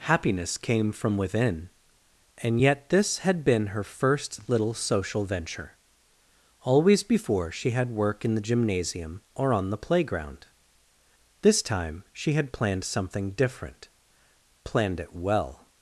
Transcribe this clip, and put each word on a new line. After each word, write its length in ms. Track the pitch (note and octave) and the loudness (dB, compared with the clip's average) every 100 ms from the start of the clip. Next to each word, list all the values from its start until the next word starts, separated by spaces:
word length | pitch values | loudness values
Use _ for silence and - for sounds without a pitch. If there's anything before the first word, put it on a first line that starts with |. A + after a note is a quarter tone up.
Happiness 520 | - D#3+ C3 F#2 E2+ - | 2 2 2 -2 -4 -6
came 340 | - A2+ G#2+ | -2 0 0
from 240 | - A2+ | -2 -2
within. 540 | G2+ F#2+ G#2+ B2 E2 F2 _ _ _ _ _ _ - | 0 0 0 0 -2 -10 _ _ _ _ _ _ -6
And 200 | A#2 A#2 | 0 4
yet 300 | C3+ C#3+ _ | 4 2 _
this 300 | F3 G#3 - | 2 2 0
had 260 | F#3 F3+ | 0 2
been 240 | C#3+ A#2 G#2 | 2 2 0
her 160 | G#2+ | -4
first 560 | G2 - C3 C#3+ - - - | -6 -2 0 0 -4 -12 -2
little 240 | A#2+ A2 | 0 0
social 540 | A2+ - G#2+ F#2 G#2+ G2 | -2 0 0 0 -4 -2
venture. 460 | F#2 D#2+ - D2+ _ _ _ _ _ _ _ _ _ | -4 -6 -10 -12 _ _ _ _ _ _ _ _ _
Always 420 | C3 C3+ F3 G3+ | 4 6 6 4
before 480 | - A3+ - G2 E2 | 4 0 2 0 0
she 200 | - C3 | -2 -2
had 180 | A#2+ B2 | 0 -2
work 340 | A2 G#2 G#2+ | 0 0 0
in 100 | A#2 | 0
the 60 | A2 | 0
gymnasium 800 | G#2 A#2+ A2+ F#2 E2 F2 D#2+ F#2 _ | 0 2 2 0 -2 -6 -10 -12 _
or 180 | - C3+ | -2 0
on 160 | G#2+ F#2+ | 2 0
the 80 | G#2 | -4
playground. 720 | - F3 D3 F2 D2+ C2+ - _ _ _ _ _ _ _ _ _ | 0 0 0 -4 -6 -14 -20 _ _ _ _ _ _ _ _ _
This 220 | - G#3+ | 4 4
time 400 | - G2 E2 E2 - | -2 -4 -4 -8 -14
she 200 | - - | -6 -2
had 180 | D3+ C#3 | 0 -2
planned 320 | - G#2+ F#2+ | -2 0 0
something 480 | - - F#2+ G#2 G2 | -2 -4 -4 -4 -6
different, 560 | G2 B2+ - D2+ - - _ _ _ _ _ _ _ | 0 0 0 -14 -16 -20 _ _ _ _ _ _ _
planned 360 | - B2 G#2 E2+ | -4 0 0 -2
it 160 | D#2 E2 | -6 -6
well. 520 | F#2 G#2 C#2 C2+ - _ | 0 0 0 -10 -20 _